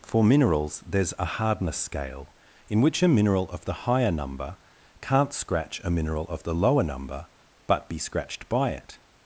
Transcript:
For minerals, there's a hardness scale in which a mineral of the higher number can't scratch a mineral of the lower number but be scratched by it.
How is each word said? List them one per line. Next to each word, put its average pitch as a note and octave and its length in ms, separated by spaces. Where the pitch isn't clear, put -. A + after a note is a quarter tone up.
For A2+ 200
minerals, G#2 600
there's F#2 320
a F#2 80
hardness G2+ 520
scale C#2 560
in G#2+ 140
which D#3+ 220
a F#3 40
mineral G#2 420
of F2 160
the F2+ 80
higher B2 380
number C#2 460
can't C#3 320
scratch - 500
a F2 60
mineral D#2+ 380
of D#2+ 160
the E2+ 100
lower A2 300
number C#2 440
but - 220
be E2 80
scratched - 520
by B2+ 220
it. - 260